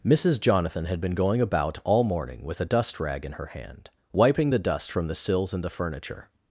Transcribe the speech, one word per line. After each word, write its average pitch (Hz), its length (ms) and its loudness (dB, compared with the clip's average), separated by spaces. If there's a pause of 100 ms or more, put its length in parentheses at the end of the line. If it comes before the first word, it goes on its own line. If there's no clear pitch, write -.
"Missus 151 360 4
Jonathan 90 460 2
had 85 140 -2
been 90 140 -2
going 101 280 2
about 80 420 0
all 113 200 4
morning 71 400 -4
with 78 160 -6
a 87 60 0
dust 117 380 0
rag 69 240 -4
in 76 80 -10
her 76 140 -10
hand, - 420 -16 (240)
wiping 139 380 4
the 123 80 2
dust 87 340 -2
from 85 160 -2
the 82 80 -4
sills 95 400 -2
and 87 100 -4
the 87 60 -6
furniture. 78 580 -8 (220)